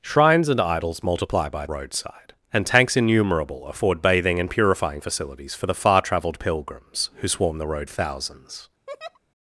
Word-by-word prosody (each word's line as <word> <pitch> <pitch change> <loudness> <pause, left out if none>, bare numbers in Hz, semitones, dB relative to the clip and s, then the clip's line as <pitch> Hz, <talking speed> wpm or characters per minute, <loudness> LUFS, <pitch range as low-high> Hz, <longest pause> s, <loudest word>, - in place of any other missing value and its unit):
Shrines 155 +1 +5
and 135 - +2
idols 85 0 -2
multiply 90 -1 -1
by 75 -1 -8
roadside, 70 -4 -8 0.2
and 105 - +2
tanks 125 +7 +5
innumerable 105 - +1
afford 90 -3 -1
bathing 90 -1 +3
and 90 - -2
purifying 95 -8 +1
facilities 70 -1 -6
for - - -6
the - - -1
far - - +5
travelled - - -3
pilgrims 75 -3 -4
who - - -5
swarm 80 -1 0
the 80 - -6
road 75 -2 -6
thousands. 65 -2 -7
85 Hz, 150 wpm, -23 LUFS, 75-105 Hz, 0.2 s, Shrines